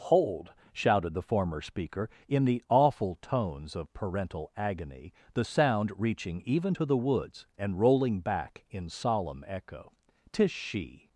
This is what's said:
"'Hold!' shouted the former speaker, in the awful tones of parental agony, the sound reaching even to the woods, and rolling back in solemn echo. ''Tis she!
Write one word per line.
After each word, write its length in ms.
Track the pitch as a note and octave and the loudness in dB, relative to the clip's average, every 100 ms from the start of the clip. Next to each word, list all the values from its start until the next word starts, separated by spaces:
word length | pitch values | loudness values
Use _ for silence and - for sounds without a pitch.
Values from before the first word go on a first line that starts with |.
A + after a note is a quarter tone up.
"'Hold!' 520 | - F3 C#3 E2 E2 - - | 6 4 4 -4 -10 -20 -18
shouted 400 | - A#2+ G#2 E2+ | -2 4 4 2
the 80 | E2+ | -4
former 400 | - G#2+ F2+ D#2 | 0 0 2 -2
speaker, 480 | - - E2 F#2+ A2 - - | -6 -8 -6 -6 -6 -10 -2
in 180 | C#3 | 2
the 180 | C3 A#2+ - | 2 2 4
awful 500 | B2 C#3+ - G2 E2+ | 4 4 2 -4 -4
tones 540 | - C3 F#2+ C#2+ D#2 | -2 -2 0 -4 -8
of 180 | F2 D#2 | -8 -10
parental 580 | - G2+ F#2+ F#2 E2 D#2 - | -8 -4 -4 -4 -8 -10 -6
agony, 560 | G#2 F2+ D2+ C2 D2+ _ - | -4 -4 -10 -12 -18 _ -6
the 100 | - | -4
sound 480 | A2+ - C#3+ A2 G#2 | 0 4 4 4 0
reaching 460 | G2 A2+ G#2+ F#2 F2 - | 0 -2 -2 -6 -6 0
even 280 | D3+ F#3+ | 0 0
to 100 | F3+ | -2
the 140 | D3+ C3+ | 2 2
woods, 500 | C3 A#2+ - - - - | 2 0 -2 -14 -20 -6
and 220 | G2+ F2+ | -4 4
rolling 400 | A#2 C3+ C3 G2 | 6 6 4 0
back 440 | F#2+ F#2 C#2 - _ | -2 -4 -4 -14 _
in 180 | G2+ E2+ | -10 -10
solemn 560 | - B2 A2 E2+ C2+ C#2 | -4 -2 0 -2 -10 -10
echo. 460 | G2 - - - _ _ _ _ | -10 -10 -16 -16 _ _ _ _
''Tis 180 | - G3+ | 0 0
she! 540 | - - G#2+ C2+ B1+ _ | 0 -6 -6 -6 -14 _